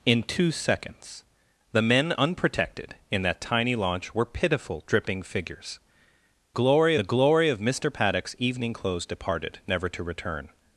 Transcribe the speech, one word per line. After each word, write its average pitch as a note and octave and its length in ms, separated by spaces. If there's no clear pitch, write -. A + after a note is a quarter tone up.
In A#2 200
two - 280
seconds - 720
the A2 80
men B2+ 320
unprotected - 840
in G2 100
that F2+ 180
tiny A#2 360
launch F#2 400
were A#2 100
pitiful C3+ 640
dripping G2 340
figures, - 580
glory D3+ 460
the G#2+ 80
glory D3 440
of A#2 100
Mister C3 320
Paddock's F#2+ 480
evening B2 340
clothes F2+ 320
departed E2 640
never F2+ 220
to - 140
return. E2 480